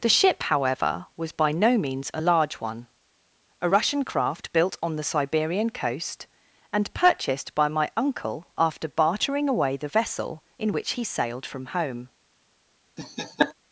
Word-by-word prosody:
The 230 - +2
ship, 370 - +6
however, 130 - +1
was 165 -1 -5
by 155 -1 +2
no 220 +10 +4
means 135 - -2
a 155 - -5
large 160 -2 +2
one: 115 +2 -6 0.7
a 175 - +2
Russian 265 +10 +3
craft 165 - -2
built 170 +3 +3
on 165 -2 -2
the 150 - -4
Siberian 155 +9 0
coast, 125 - -4 0.4
and 210 0 0
purchased 245 - +2
by 150 0 +4
my 155 0 0
uncle 235 - -2
after 160 -1 +1
bartering 210 - +1
away 140 - +1
the 145 +4 -7
vessel 215 -7 -1 0.2
in 215 -1 -1
which - - -2
he 235 - -2
sailed 120 - -3
from 130 -1 -9
home. 130 -7 -4
160 Hz, 150 wpm, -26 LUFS, 140-210 Hz, 0.7 s, ship